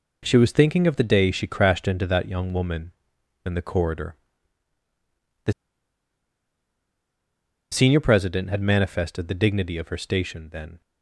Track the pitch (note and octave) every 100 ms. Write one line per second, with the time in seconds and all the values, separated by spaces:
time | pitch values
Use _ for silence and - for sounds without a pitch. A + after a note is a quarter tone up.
0 | _ _ - B2 A#2 - D3+ F3+ F3 D3
1 | A#2 G#2 F#2+ - G2+ - G2 F2+ - F#2
2 | F2+ F2+ - F#2 F#2 F2+ F2+ E2 F2 _
3 | _ _ _ _ F#2+ E2+ - F#2+ E2 D#2
4 | D#2+ - _ _ _ _ _ _ _ _
5 | _ _ _ _ - - _ _ _ _
6 | _ _ _ _ _ _ _ _ _ _
7 | _ _ _ _ _ _ _ - C3 D3
8 | C#3 G#2 F#2 F#2 F#2+ G2+ G2 G2+ F#2+ -
9 | E2+ - E2+ F#2 G#2+ G2+ F2 E2 D#2+ E2+
10 | - F#2+ F2 E2+ D#2 D#2+ D#2 E2+ _ _